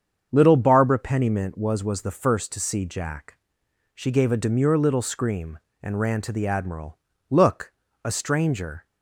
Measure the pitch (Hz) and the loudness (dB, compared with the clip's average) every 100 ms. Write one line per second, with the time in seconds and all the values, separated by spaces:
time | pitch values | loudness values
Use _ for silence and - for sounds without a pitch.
0 | _ _ _ 135 156 151 123 131 131 131 | _ _ _ 4 6 6 6 6 6 2
1 | - - 120 107 95 - 107 110 101 98 | 0 -2 0 0 -4 -4 -4 -2 -4 -6
2 | 101 - 131 107 - - - 107 92 95 | -8 -4 0 0 -2 -8 -6 -4 -6 -6
3 | 82 76 - _ _ _ _ _ _ - | -8 -10 -16 _ _ _ _ _ _ -8
4 | 135 131 127 117 110 120 143 156 147 131 | -2 0 2 0 0 2 2 2 2 0
5 | - - 120 98 80 78 _ _ - 101 | -4 -4 -4 -4 -8 -14 _ _ -6 -2
6 | 110 110 104 110 101 98 92 80 78 - | -2 -2 -4 -4 -2 -2 -4 -8 -10 -16
7 | _ _ _ 143 165 - - _ _ _ | _ _ _ 4 4 2 -18 _ _ _
8 | 117 - - 147 160 113 85 78 _ _ | -8 -8 -4 -2 0 -2 -6 -12 _ _